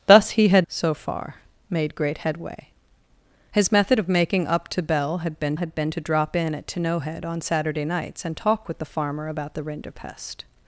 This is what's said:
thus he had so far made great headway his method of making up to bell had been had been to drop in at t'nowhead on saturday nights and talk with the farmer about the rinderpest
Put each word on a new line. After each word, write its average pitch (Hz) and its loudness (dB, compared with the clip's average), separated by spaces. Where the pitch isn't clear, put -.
thus 208 10
he 214 4
had 185 6
so - -2
far - -8
made 156 -2
great 151 -2
headway 165 -6
his 208 2
method 214 4
of 175 -2
making 175 2
up 170 -2
to - -2
bell 156 -2
had 160 -6
been 147 0
had 160 -6
been 151 -2
to 160 -6
drop 156 0
in 165 0
at - -8
t'nowhead 165 -4
on 170 -6
saturday 156 -2
nights 160 -6
and 165 -6
talk 214 0
with - -6
the 156 -6
farmer 151 -4
about 151 -8
the 151 -6
rinderpest - -12